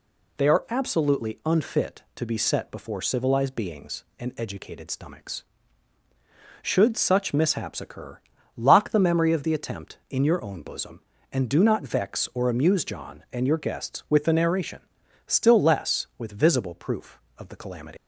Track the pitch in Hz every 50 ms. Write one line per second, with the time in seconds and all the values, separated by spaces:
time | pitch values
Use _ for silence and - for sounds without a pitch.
0 | _ _ _ _ _ _ _ - 135 147 151 - - - 233 262 262 - - 170
1 | 151 143 143 - 113 110 110 _ _ 156 165 165 - - - 151 104 - _ -
2 | _ _ _ - 120 110 113 107 - - - 123 - _ - 104 - - 107 95
3 | - - - 123 120 131 135 135 139 131 - - 104 87 78 71 - - - -
4 | _ _ _ _ 120 127 - - 117 101 101 95 - - 87 73 - - - _
5 | - 76 71 - _ - - - _ _ _ _ _ _ _ _ _ _ _ _
6 | _ _ _ _ _ _ _ _ - - - - - - - 180 202 247 - -
7 | - - 185 196 - - - 143 160 - - - 95 80 - - 95 _ - 82
8 | 76 69 - - _ _ _ _ _ _ _ 123 113 131 160 202 - - - 208
9 | 190 175 170 170 165 160 165 151 135 160 160 151 - - - 82 78 _ - _
10 | _ _ - 131 139 147 170 - - 104 98 85 - - 71 - - - 80 -
11 | _ _ _ _ _ _ - 135 131 110 135 156 202 226 214 - 156 117 - 123
12 | 98 - - - - - _ 123 123 123 117 120 135 175 202 175 - - 101 78
13 | 67 69 71 76 - _ - 123 127 131 156 160 - 113 82 69 - - - -
14 | _ _ 147 147 147 165 160 160 170 170 180 190 - - - - _ _ _ _
15 | _ _ _ _ _ - - - - 233 240 208 139 160 151 - - - - -
16 | - _ _ - 120 104 101 101 139 170 156 127 95 90 85 _ - - 120 90
17 | - - - _ _ _ _ - 101 90 98 _ - 101 90 82 76 78 80 -
18 | _